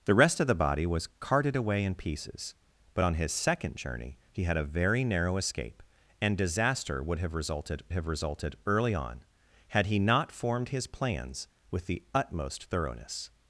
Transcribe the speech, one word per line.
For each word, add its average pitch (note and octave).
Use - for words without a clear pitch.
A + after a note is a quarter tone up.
The G#2
rest D3
of D#3
the A#2+
body D2+
was E2+
carted C#3+
away G#2
in F#2+
pieces, -
but F2+
on F2
his D#2+
second -
journey A#1+
he F#2+
had E2+
a D#2
very F2
narrow F2+
escape, -
and G#2
disaster F#2
would E2
have E2+
resulted D#2
have F2
resulted D#2
early G#2+
on C2
had G2+
he G#2
not A#2
formed A#2+
his C3
plans C2+
with F2+
the F2
utmost D#2+
thoroughness. C2